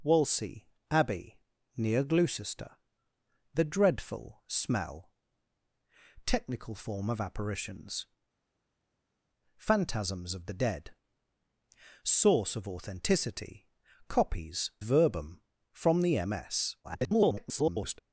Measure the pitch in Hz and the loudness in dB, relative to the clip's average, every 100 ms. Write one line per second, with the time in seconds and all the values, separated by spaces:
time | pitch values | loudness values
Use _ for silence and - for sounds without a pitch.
0 | 143 160 147 - 104 110 _ _ _ 156 | 6 4 4 0 -4 -10 _ _ _ 2
1 | 131 92 - - _ _ _ - 113 117 | 2 -2 -8 -20 _ _ _ -2 2 2
2 | 139 165 175 - 104 - - - _ _ | 4 2 2 0 -10 -10 -14 -16 _ _
3 | _ _ _ _ _ - 156 190 202 127 | _ _ _ _ _ 0 0 4 4 4
4 | - 110 113 - _ - - 110 76 76 | -6 -10 -10 -18 _ -8 -2 -2 -2 -10
5 | - _ _ _ _ _ _ _ _ _ | -16 _ _ _ _ _ _ _ _ _
6 | - - - 233 - 123 - 107 - 101 | -20 -8 0 0 0 -8 -6 -10 -6 -4
7 | 101 110 95 - 104 98 - 95 - - | -2 -2 -4 -4 -4 -4 -8 -12 -10 -10
8 | - _ _ _ _ _ _ _ _ _ | -10 _ _ _ _ _ _ _ _ _
9 | _ _ _ _ _ _ - 214 180 110 | _ _ _ _ _ _ 2 2 2 -2
10 | 95 95 90 90 87 95 123 82 - - | -2 -4 -6 -8 -8 -2 -2 -2 -10 -20
11 | _ _ _ _ _ _ _ _ - - | _ _ _ _ _ _ _ _ -20 -8
12 | - - 208 147 101 117 98 90 - 92 | -2 4 4 4 0 -6 -6 -8 -8 -6
13 | - - - - - - _ _ _ _ | 0 0 0 -8 -12 -16 _ _ _ _
14 | - - - - 80 - - _ 107 143 | 0 2 2 -2 -4 -6 -8 _ 2 4
15 | 165 87 73 87 _ _ _ - 170 170 | 4 2 -8 -14 _ _ _ 0 2 4
16 | 175 127 90 104 - - - - - - | 4 2 0 -4 -6 -6 -6 -8 -12 -6
17 | - 220 190 104 - - 156 170 92 - | 0 4 4 2 -8 -2 0 0 -6 -10
18 | _ | _